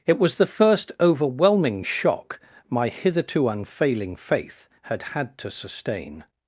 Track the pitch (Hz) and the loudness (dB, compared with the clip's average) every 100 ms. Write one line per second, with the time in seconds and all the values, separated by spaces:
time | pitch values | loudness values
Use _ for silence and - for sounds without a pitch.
0 | - 170 175 - 185 - 214 208 - - | 2 2 2 2 0 4 4 4 -2 2
1 | 175 147 143 127 190 208 147 98 92 - | 2 4 0 4 4 4 2 -2 -6 -2
2 | 170 98 - - _ - _ 120 120 - | 0 -2 -8 -20 _ -20 _ -2 -2 0
3 | 185 170 - 165 123 104 104 - 147 113 | 0 0 -2 0 0 -2 -10 -2 0 0
4 | 95 87 - 147 - - _ _ - 110 | -6 -10 -4 -4 -4 -18 _ _ -8 -8
5 | - 151 127 - 101 - 98 - - 101 | -6 -6 -8 -10 -14 -12 -14 -10 -8 -8
6 | 76 76 - _ | -8 -16 -20 _